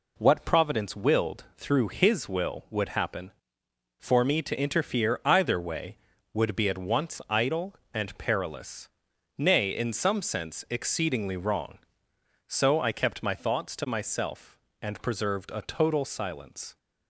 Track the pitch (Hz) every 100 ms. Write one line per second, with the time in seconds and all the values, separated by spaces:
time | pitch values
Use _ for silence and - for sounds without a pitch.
0 | _ _ 110 151 - 165 151 120 101 107
1 | 113 143 82 87 - _ - 143 107 -
2 | 190 202 - 92 85 - - 104 98 -
3 | 90 90 95 _ _ _ _ _ _ _
4 | - 123 127 156 151 - 143 170 - 123
5 | 110 120 139 180 147 92 87 78 90 -
6 | _ _ _ 107 110 107 101 95 92 120
7 | 165 - - 107 123 160 190 - _ 110
8 | 101 - - 104 87 67 - - - _
9 | _ _ _ - 156 165 98 - 117 107
10 | 185 214 - 95 82 - - 120 - -
11 | 160 127 98 92 98 98 69 - _ _
12 | _ _ _ _ _ - 135 156 120 -
13 | 123 - 107 98 117 131 175 - 139 110
14 | - - 90 - - _ _ _ 104 101
15 | - 107 104 98 - 110 - - 160 151
16 | 135 - 98 76 69 - - - _ _